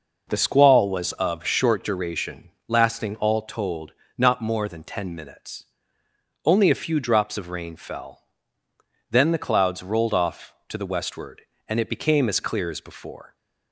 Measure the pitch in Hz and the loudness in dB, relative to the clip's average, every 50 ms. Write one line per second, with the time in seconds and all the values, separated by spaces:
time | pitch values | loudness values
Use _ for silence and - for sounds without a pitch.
0 | _ _ _ _ _ _ 107 101 - - - 135 143 139 135 123 101 98 95 92 | _ _ _ _ _ _ -2 -2 -2 2 6 6 8 8 8 6 4 2 -2 -2
1 | 87 - - - 95 90 85 80 - - - - - 120 113 98 - - 98 90 | -4 -6 -4 -2 -2 -2 -2 -4 -6 -4 -2 0 2 2 2 0 -2 -4 -4 -2
2 | 90 85 85 - - - 73 69 80 - _ _ _ - 113 117 117 113 - - | -2 -4 -4 -6 -6 -8 -10 -14 -20 -20 _ _ _ 0 2 2 2 2 0 -6
3 | 117 101 104 - 107 107 110 110 - - - 117 104 92 85 80 80 - _ _ | -6 -6 -4 0 0 0 0 0 -2 -6 -6 -4 -4 -2 -4 -4 -8 -12 _ _
4 | _ _ _ - 123 127 123 - 113 110 113 107 107 101 90 82 80 - - 110 | _ _ _ 2 4 4 4 2 -2 -2 -2 -2 -2 -4 -6 -10 -14 -10 -8 -6
5 | 98 92 85 82 76 71 69 - _ - - - _ _ _ _ _ _ _ _ | -6 -6 -6 -8 -10 -12 -16 -18 _ -16 -16 -16 _ _ _ _ _ _ _ _
6 | _ _ _ _ _ _ _ _ _ 156 180 214 208 170 135 - - - 160 151 | _ _ _ _ _ _ _ _ _ 2 4 6 6 4 2 2 0 -2 -2 -2
7 | 127 120 113 107 104 - - 104 90 87 90 87 85 85 82 - - - 82 71 | 2 4 2 2 2 0 -6 -8 -6 -6 -6 -6 -6 -8 -10 -12 -12 -10 -10 -10
8 | 65 67 69 _ _ _ _ _ _ _ _ _ _ _ _ _ _ _ _ _ | -10 -12 -16 _ _ _ _ _ _ _ _ _ _ _ _ _ _ _ _ _
9 | _ _ 110 123 143 165 170 160 - - 113 101 95 92 90 - 92 92 107 113 | _ _ 2 2 4 4 0 -2 0 0 2 2 2 2 0 -4 -6 -2 0 0
10 | 117 113 104 92 87 85 - - - - _ _ _ _ - 98 98 87 92 87 | 0 2 2 2 0 0 -2 -8 -20 -20 _ _ _ _ -6 -6 -4 -4 -4 -4
11 | 85 - - 85 76 69 65 - _ _ _ _ _ - 110 117 113 - - _ | -4 -6 -8 -10 -12 -12 -12 -20 _ _ _ _ _ -4 -2 -2 -2 -2 -4 _
12 | - 156 156 147 135 110 95 - - - - 104 90 85 78 - _ - - - | 2 2 2 4 2 2 0 -2 -4 -2 -2 -2 -2 -2 -4 -8 _ -14 -18 -14
13 | - 80 69 - - - _ _ _ _ _ _ _ _ | -14 -14 -14 -14 -18 -20 _ _ _ _ _ _ _ _